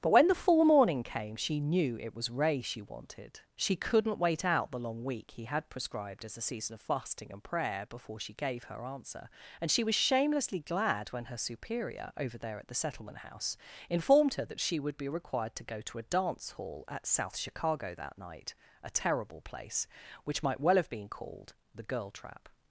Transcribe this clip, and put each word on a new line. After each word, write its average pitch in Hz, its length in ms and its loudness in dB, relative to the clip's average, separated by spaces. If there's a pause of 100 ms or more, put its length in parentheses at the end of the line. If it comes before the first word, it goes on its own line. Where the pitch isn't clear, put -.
But 165 80 4
when 240 180 12
the 359 80 6
full 320 300 8
morning 233 380 8
came 107 320 -4
she 147 240 -2
knew 147 380 2
it - 180 -8
was 113 160 -4
Ray 143 300 0
she 110 200 -6
wanted. - 600 -14 (140)
She - 200 2
couldn't 220 420 2
wait 170 260 2
out 165 280 2
the 127 80 -4
long 117 240 -4
week 123 320 -6
he 117 100 -8
had 143 240 -4
prescribed 101 560 -8
as 110 100 -10
a 113 60 -10
season 113 320 -6
of 110 80 -16
fasting - 500 -4
and 101 120 -12
prayer 110 440 -2
before 110 320 -12
she - 140 -10
gave 131 300 -4
her 107 200 -10
answer, - 460 -10 (300)
and 165 100 -2
she 233 140 2
was 220 100 2
shamelessly 269 680 2
glad 165 500 -2
when 120 160 -6
her 117 120 -8
superior, 123 800 -6
over 120 220 -4
there 110 180 -6
at - 100 -12
the - 80 -10
Settlement 139 440 -6
House, - 380 -8 (340)
informed 269 420 8
her 123 120 -2
that - 140 -8
she 165 200 0
would 143 180 -2
be 139 120 -4
required 131 480 -4
to - 60 -10
go 110 180 -8
to - 180 -8
a 113 40 -8
dance 180 480 0
hall 80 360 -8
at - 180 -8
South - 320 0
Chicago 147 580 -4
that 71 220 -10
night 87 380 -12 (280)
a - 60 -8
terrible 117 520 -2
place, - 440 -6 (380)
which - 180 -2
might 135 180 0
well 170 180 6
have - 120 2
been 107 200 -8
called - 440 -12 (220)
"The 117 80 -10
Girl 110 260 -4
Trap." - 400 -16 (220)